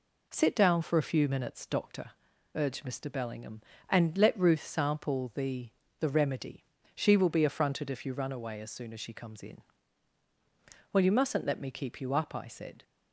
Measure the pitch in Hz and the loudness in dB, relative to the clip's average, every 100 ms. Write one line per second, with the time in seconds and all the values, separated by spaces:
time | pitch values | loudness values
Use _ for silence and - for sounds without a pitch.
0 | _ _ _ - 311 - 190 175 160 165 | _ _ _ 2 2 6 4 4 2 0
1 | - 160 143 135 123 - - 135 - - | 2 2 2 0 -4 -10 -4 -4 -4 -12
2 | 120 _ _ _ _ - 147 - 135 - | -12 _ _ _ _ -2 -2 -2 -10 -8
3 | - 135 120 117 123 110 _ - - 190 | -6 -4 -6 -6 -10 -12 _ -20 2 4
4 | 170 175 214 - 180 156 - - 143 151 | 4 6 4 6 4 4 0 -2 0 0
5 | - 135 127 - 135 127 120 _ _ _ | -2 -2 -4 -4 -4 -4 -8 _ _ _
6 | 151 147 143 131 - - _ _ _ - | 0 2 0 -2 -8 -14 _ _ _ 0
7 | - 208 185 165 151 - 143 135 139 131 | 4 6 6 4 2 2 0 0 -6 -6
8 | 135 131 135 131 113 107 110 - 117 110 | -6 -4 -4 -4 -6 -8 -10 -10 -10 -8
9 | - 113 113 107 - - _ _ _ _ | -10 -10 -12 -12 -14 -14 _ _ _ _
10 | _ _ _ _ _ _ - - _ 196 | _ _ _ _ _ _ -20 -20 _ 2
11 | 185 220 269 175 139 - 139 - 127 - | 4 4 2 0 -2 -4 -6 -6 -8 -6
12 | 127 139 160 120 113 - 98 - _ _ | -2 -2 -2 -8 -10 -12 -12 -12 _ _
13 | _ | _